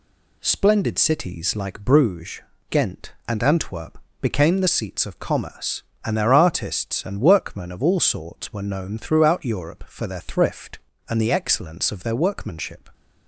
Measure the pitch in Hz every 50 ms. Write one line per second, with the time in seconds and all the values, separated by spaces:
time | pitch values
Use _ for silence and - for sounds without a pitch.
0 | _ _ _ _ _ _ _ _ - - - - - 202 214 214 175 120 87 -
1 | - - 160 - - - 87 82 85 - - 104 98 95 - - 101 - 135 156
2 | 143 104 90 80 80 - - - - _ _ _ _ _ - 147 127 95 90 -
3 | - - - - _ - 113 104 117 135 165 170 - - - 82 80 - _ -
4 | - _ _ _ - - - - 147 160 185 190 185 180 - - 113 92 _ -
5 | - 104 - _ - - 156 127 95 80 - - - - - - _ _ _ _
6 | - 113 107 110 107 113 127 147 175 175 - - - 95 - - - _ - -
7 | - 92 98 101 113 156 202 185 - - - 101 87 87 90 92 123 165 196 180
8 | - - - 87 80 82 - _ - - - 104 98 101 98 95 92 95 104 110
9 | - - 156 156 156 151 175 - - 123 107 95 82 85 - _ - - - -
10 | 117 92 92 90 - - - 180 170 - - - - - - - _ _ _ _
11 | _ - 113 113 110 113 135 185 - - - - 90 80 80 82 - - 107 90
12 | - 117 113 123 156 196 196 - - 104 82 80 - - - - _ - - _
13 | _ _ _ _ _